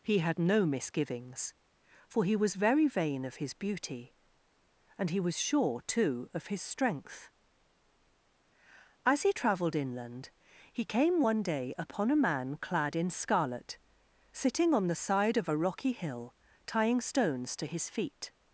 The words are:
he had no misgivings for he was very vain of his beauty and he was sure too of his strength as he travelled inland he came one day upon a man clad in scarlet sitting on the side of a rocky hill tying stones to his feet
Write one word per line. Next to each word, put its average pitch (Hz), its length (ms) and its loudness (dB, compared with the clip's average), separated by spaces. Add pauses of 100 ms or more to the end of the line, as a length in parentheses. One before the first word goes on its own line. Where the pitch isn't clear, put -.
he 208 180 2
had 165 200 0
no 185 260 4
misgivings 127 880 -4 (560)
for 220 140 2
he 202 120 2
was 202 200 2
very 247 320 4
vain 147 380 0
of 131 100 -8
his 139 180 -6
beauty 156 640 -6 (800)
and 190 120 0
he 180 100 0
was 175 160 0
sure 175 520 0
too 135 440 0
of - 160 -6
his - 140 -6
strength - 680 -4 (1700)
as 285 200 4
he 392 100 4
travelled 175 420 0
inland 123 540 -6 (420)
he 226 140 -4
came 320 360 2
one 220 220 4
day 143 360 -2
upon 202 320 -2
a 294 60 4
man 147 420 2
clad 151 380 -2
in 175 140 0
scarlet 151 680 -2 (540)
sitting 330 420 2
on 196 140 2
the 170 80 0
side 202 420 0
of 185 100 -2
a 151 80 0
rocky 185 380 0
hill 123 400 -8 (320)
tying 226 340 2
stones 139 560 0
to 156 100 -6
his 160 220 -6
feet - 440 -6 (220)